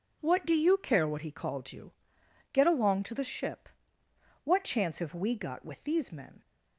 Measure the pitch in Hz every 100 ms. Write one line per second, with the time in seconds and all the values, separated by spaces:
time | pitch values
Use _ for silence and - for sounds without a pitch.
0 | _ _ 302 370 359 320 320 392 - 190
1 | 156 151 151 - 156 135 131 - - _
2 | _ _ _ _ _ 262 302 302 208 190
3 | 202 233 269 - 160 - - _ _ _
4 | _ _ _ _ - 381 - 233 180 -
5 | 156 175 208 233 143 127 156 - - 330
6 | 247 147 127 - _ _ _